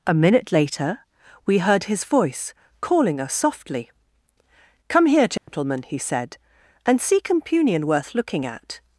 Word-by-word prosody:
A 180 - +3
minute 185 +12 +4
later 150 -4 0 0.4
we 200 0 +3
heard 200 0 +3
his 210 -3 -3
voice 275 -4 0 0.3
calling 290 - +1
us 135 0 -4
softly: 300 0 -2 1.0
"Come 335 0 +5
here, 285 -5 +5
gentlemen," 135 -8 -5
he 140 - -7
said, 120 -1 -5 0.5
"and 245 0 +3
see 395 -1 +3
compunion 320 - +1
worth 150 - -1
looking 200 - -3
at." 115 -3 -11
200 Hz, 140 wpm, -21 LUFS, -, 1.0 s, Come